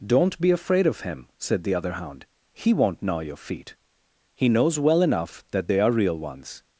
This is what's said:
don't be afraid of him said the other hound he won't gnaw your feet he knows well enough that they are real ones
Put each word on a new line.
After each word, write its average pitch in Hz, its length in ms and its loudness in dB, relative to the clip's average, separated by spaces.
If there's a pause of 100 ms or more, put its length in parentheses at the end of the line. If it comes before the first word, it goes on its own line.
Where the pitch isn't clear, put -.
don't 131 380 2
be 180 100 4
afraid 185 360 0
of 127 140 -2
him 67 260 -8 (100)
said 92 260 -4
the 95 120 0
other 87 180 -4
hound 80 320 -12 (280)
he - 200 0
won't 110 300 2
gnaw 90 160 -2
your 76 180 -8
feet - 380 -12 (600)
he 127 140 2
knows 139 300 2
well 160 240 4
enough 95 480 -2
that 90 180 -2
they 98 140 2
are 113 120 4
real 98 260 0
ones 67 440 -12 (180)